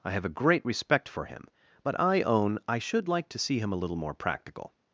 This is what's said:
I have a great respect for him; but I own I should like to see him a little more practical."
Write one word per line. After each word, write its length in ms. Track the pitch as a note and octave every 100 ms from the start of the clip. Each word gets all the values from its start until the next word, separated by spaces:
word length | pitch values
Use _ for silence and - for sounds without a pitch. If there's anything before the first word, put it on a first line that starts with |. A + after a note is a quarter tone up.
I 80 | F#2+
have 140 | F#2+
a 40 | F2+
great 360 | D#2+ C#3+ E3+
respect 420 | B2 A2+ - C#3 -
for 180 | -
him; 220 | - - - _ _ _
but 160 | C#3+ -
I 220 | F3+ F#3+
own 360 | - A2+ G#2 G#2+ -
I 100 | A#2
should 300 | - A3+ F3+
like 200 | F3 D#3+
to 80 | -
see 220 | - C3
him 120 | G#2+
a 40 | F#2
little 200 | F2 E2+
more 180 | D2+
practical." 600 | D2 F2+ C#2 - - - _ _